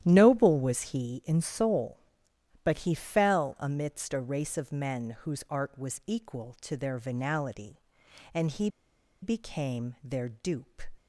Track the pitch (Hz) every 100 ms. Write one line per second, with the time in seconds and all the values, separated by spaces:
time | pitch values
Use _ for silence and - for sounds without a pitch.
0 | 175 185 220 247 208 147 131 123 - 135
1 | 120 127 - 160 - - 226 180 113 -
2 | _ _ _ _ _ _ - 156 180 160
3 | - 214 202 190 139 - 139 143 147 -
4 | - 135 123 139 151 - 135 143 139 127
5 | 117 113 160 143 - 143 139 - 131 -
6 | - 226 226 127 113 - - 143 135 127
7 | 123 123 135 156 139 - 104 - _ _
8 | _ - - 170 165 143 208 - _ _
9 | _ _ 190 226 - - 135 123 120 123
10 | 131 131 123 110 185 139 - - - -